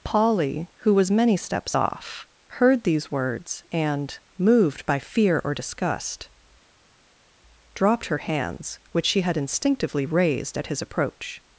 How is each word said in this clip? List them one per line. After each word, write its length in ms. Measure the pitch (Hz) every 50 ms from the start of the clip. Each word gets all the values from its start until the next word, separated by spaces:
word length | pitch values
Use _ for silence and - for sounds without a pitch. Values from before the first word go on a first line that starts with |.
| _
Polly, 640 | - - 208 220 226 226 190 151 135 - 156 170 - _ _
who 140 | - 214 202
was 180 | 196 190 185
many 260 | 196 220 240 240 208
steps 380 | 175 - - - - - - -
off, 540 | 135 110 - - - - - - - - _ _ _ _ _ -
heard 300 | - 247 254 269 247 -
these 280 | 175 160 151 - -
words 520 | 147 135 127 127 117 - 175 - - - _ _
and, 460 | - 165 156 151 143 143 143 135 - - _ _ _
moved 480 | - 180 208 240 240 196 151 139 - -
by 140 | - 143 139
fear 400 | - - - 233 214 190 165 143 -
or 100 | 147 147
disgust, 760 | - - - - - 185 165 120 - - - - - - - _ _ _ _ _ _ _ _ _ _ _ _ _ _ _ _ _ _ _ _ _ _ _ _ _ _ _ _ _
dropped 340 | - 190 202 233 233 -
her 120 | - 156 143
hands 600 | - - 156 147 - 87 - - - - - - _ _
which 140 | - 170 -
she 160 | - - 202
had 160 | 170 180 175
instinctively 680 | 156 139 139 - - - 277 277 - - 156 - 147 139
raised 520 | 156 165 175 185 165 135 117 - - -
at 100 | 135 -
his 140 | - 147 -
approach. 600 | - _ - - 147 - - _ - - - - _ _ _